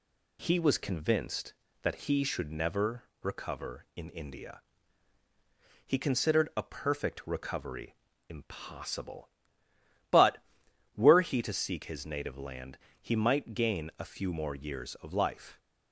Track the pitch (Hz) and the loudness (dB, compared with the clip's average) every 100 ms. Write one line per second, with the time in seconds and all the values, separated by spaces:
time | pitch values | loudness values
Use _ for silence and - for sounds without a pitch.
0 | _ _ _ _ - 180 160 - - 85 | _ _ _ _ 0 4 4 2 -2 -2
1 | 80 107 60 - - _ _ _ 92 - | 0 0 0 -8 -10 _ _ _ -4 -2
2 | - 143 139 - 76 78 82 98 107 120 | -2 0 0 -4 -4 -2 -2 0 -2 -4
3 | _ _ 95 - - 71 69 62 - - | _ _ -6 -6 -8 -6 -8 -10 -12 -10
4 | 80 82 73 65 58 - _ _ _ _ | -10 -8 -10 -10 -12 -16 _ _ _ _
5 | _ _ _ _ _ _ _ - _ 131 | _ _ _ _ _ _ _ -20 _ -2
6 | 143 127 - 156 151 - - - 143 147 | 0 0 2 2 0 -4 -6 -6 -4 -2
7 | 87 - - 82 - 85 69 64 57 _ | -4 -6 -6 -6 -4 -6 -6 -10 -12 _
8 | _ _ _ 78 - - - 71 - - | _ _ _ -14 -12 -14 -12 -10 -8 -8
9 | - - - _ _ _ _ _ _ _ | -8 -12 -16 _ _ _ _ _ _ _
10 | _ 175 110 - _ _ _ _ _ - | _ 8 8 6 _ _ _ _ _ 6
11 | 120 175 175 123 110 98 - 87 - 76 | 10 10 6 -2 -2 -4 -4 -4 -4 -8
12 | 78 73 71 65 69 65 65 - - _ | -6 -4 -6 -6 -8 -8 -12 -14 -20 _
13 | - 113 110 143 135 110 113 92 78 - | -2 2 4 2 -2 0 0 0 -4 -8
14 | - - 95 82 76 71 71 67 64 - | -12 -4 -4 -2 -4 -4 -6 -8 -8 -12
15 | 78 95 90 - - - _ _ _ | -4 0 0 -2 -18 -20 _ _ _